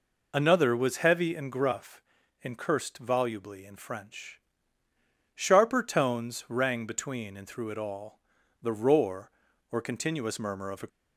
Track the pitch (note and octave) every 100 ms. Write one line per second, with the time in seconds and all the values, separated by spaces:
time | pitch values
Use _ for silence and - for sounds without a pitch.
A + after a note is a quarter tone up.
0 | _ _ _ C#3+ D3+ F3+ C3+ A#2+ B2+ -
1 | E3 E3+ E3+ E3 C#3 B2 C3+ A2+ - -
2 | _ _ _ _ C3+ A#2+ - C#3 - -
3 | A#2+ B2+ B2 G#2+ G#2 G2 G2 G2+ - A2+
4 | G2+ - - - _ _ _ _ _ _
5 | _ _ _ - - F#3+ A3 B3+ - E3
6 | C3 A#2+ A#2+ A#2+ - A#2+ C3 A#2+ A2 A2
7 | - B2+ G#2+ G2 G2 - A2 G#2+ G#2+ G2
8 | G#2+ _ _ _ _ _ A#2 G#2+ B2 D#3
9 | G#2 F#2 - _ _ _ _ - D3 A#2
10 | D#3 D#3+ A2 G#2+ G#2 G2 G2 G2 - _
11 | _